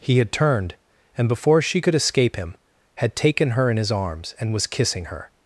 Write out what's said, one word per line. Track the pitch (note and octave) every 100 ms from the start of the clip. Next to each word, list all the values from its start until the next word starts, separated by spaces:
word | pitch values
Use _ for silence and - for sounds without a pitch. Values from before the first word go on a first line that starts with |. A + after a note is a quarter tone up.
He | - B2
had | A2+
turned | - D3+ A#2+ F2+ - _ _ _ -
and | A#2+
before | A#2+ D3 D#3+
she | - F#3
could | F3+ D#3
escape | - - A#2+
him, | - E2+ - _ _ _
had | - A#2
taken | - D3+ - D3
her | A#2 B2+
in | A2
his | G#2+
arms | G#2 F#2+ D#2+ D#2+ -
and | A2+
was | A2 -
kissing | - A#2 F#2+
her. | F2 D#2+ - _